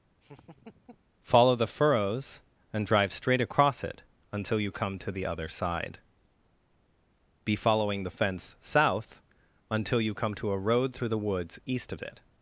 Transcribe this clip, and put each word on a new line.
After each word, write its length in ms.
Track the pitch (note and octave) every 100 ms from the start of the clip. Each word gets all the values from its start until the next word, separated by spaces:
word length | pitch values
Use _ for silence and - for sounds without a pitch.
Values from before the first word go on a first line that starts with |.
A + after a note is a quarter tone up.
| _ _ _ C#3+ - D#3 A3+ - - A3+ _ _
Follow 320 | - A#2+ B2+
the 140 | A#2+ A2
furrows 720 | - D3+ B2 G2+ A#2+ - - _ _ _
and 120 | G#2+
drive 280 | G#2 G#2+ G2
straight 280 | - - B2+
across 420 | A2+ - C#3+ -
it 200 | E2+ - _ _ _
until 260 | G#2 G2 A2
you 120 | G#2
come 280 | - G2+ G2
to 120 | -
the 140 | F#2+
other 240 | F2 E2 D#2+
side. 500 | - F2+ E2+ - - _ _ _ _ _ _ _ _ _ _ _ _ _ _
Be 100 | -
following 480 | G#2+ A#2+ A2 G#2 G2+
the 80 | F#2
fence 460 | - G2+ F#2 - -
south 600 | - D3 D3 G2 - - _ _ _ _ _
until 300 | A2 G#2 A#2+
you 140 | A2
come 200 | G2+ A2
to 160 | G2+ G#2+
a 80 | G2
road 340 | G2 A#2+ C3
through 160 | B2 A#2+
the 100 | A2
woods 400 | G#2 F#2 E2+ -
east 280 | - B2+ -
of 100 | -
it. 200 | - - _ _